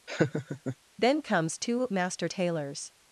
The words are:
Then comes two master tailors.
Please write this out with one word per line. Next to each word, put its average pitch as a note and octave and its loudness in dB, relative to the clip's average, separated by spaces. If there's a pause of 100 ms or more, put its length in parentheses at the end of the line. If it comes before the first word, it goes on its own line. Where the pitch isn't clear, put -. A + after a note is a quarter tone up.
(960)
Then C#4 4
comes E3 2
two B3 0
master F#3 0
tailors. E3 -2 (180)